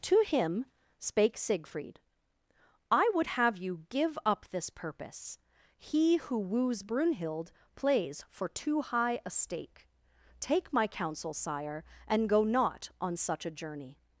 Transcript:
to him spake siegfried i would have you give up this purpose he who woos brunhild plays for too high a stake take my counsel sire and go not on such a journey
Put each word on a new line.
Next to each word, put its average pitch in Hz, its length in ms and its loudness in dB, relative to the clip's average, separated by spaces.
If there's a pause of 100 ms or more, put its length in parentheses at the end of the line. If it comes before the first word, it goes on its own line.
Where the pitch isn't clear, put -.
to 415 240 6
him 208 400 0 (340)
spake - 380 2
siegfried 160 600 -4 (880)
i 302 240 4
would 320 140 2
have 240 300 2
you 175 320 -6
give 294 360 0
up - 240 0
this 175 200 -4
purpose - 680 -10 (400)
he 330 400 2
who 254 220 -4
woos 226 440 0
brunhild 175 680 -2 (240)
plays 214 540 0
for - 200 -6
too 302 320 -2
high 240 440 -2
a 180 40 -6
stake - 580 -6 (520)
take - 340 0
my 220 140 2
counsel 160 460 -4
sire 147 500 -4 (240)
and 220 200 2
go 208 160 6
not 220 460 2 (100)
on 175 160 -2
such - 300 0
a 170 60 -4
journey 147 480 -10 (200)